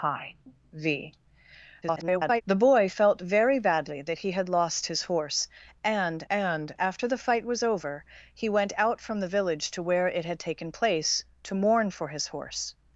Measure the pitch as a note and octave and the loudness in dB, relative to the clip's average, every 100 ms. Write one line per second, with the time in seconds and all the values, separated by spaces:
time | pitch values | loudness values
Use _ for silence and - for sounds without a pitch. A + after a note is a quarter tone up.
0 | D3+ C#3 - - - _ _ D#3 D#3 C#3+ | -2 -2 -8 -18 -20 _ _ -4 -2 -2
1 | D#3 - _ _ - - - - E3 D#3+ | -6 -18 _ _ -20 -20 -20 -8 -4 -2
2 | E3 F#3 D#3+ - - G3 B3+ B3+ G3 - | 0 0 2 0 2 4 8 6 4 4
3 | G#3 - F3+ G#3 A#3 C4+ G3+ D#3+ D3 C#3+ | 4 4 2 4 4 4 4 2 0 -8
4 | D3+ E3 G3 F3+ F3+ F3 E3+ - - D#3+ | -6 -4 -2 -2 0 2 2 -2 -4 -6
5 | - E3+ D3+ - - - - _ G#3+ G#3+ | -2 -2 -2 -4 -6 -10 -20 _ -2 0
6 | F3 D#3+ D3+ G3+ F#3+ D#3+ D3+ - F#3+ F#3 | -2 -4 -2 -2 0 -2 -6 -2 -2 -2
7 | A#3+ B3 - A#3 A3+ A#3+ A#3 G3+ D3+ C#3+ | -4 -2 0 0 0 -2 0 0 -4 -10
8 | - - - - A3 G#3 G3+ - G#3+ A3 | -14 -20 -20 -6 0 0 0 0 0 0
9 | - G#3+ F#3 G3+ F#3+ D3+ - - E3+ F3+ | -4 -4 -2 0 0 -2 -4 -4 0 2
10 | F3+ F3+ E3 E3+ E3+ D#3 E3 - A3+ E3 | 2 -2 -4 -6 -6 -6 -8 -2 0 2
11 | D3+ - - _ - G3 G#3 A3+ G#3 - | 0 -4 -6 _ -6 0 2 2 0 -4
12 | D3+ D3 - C#3+ C3+ - - - _ | -8 -6 -8 -8 -10 -10 -10 -14 _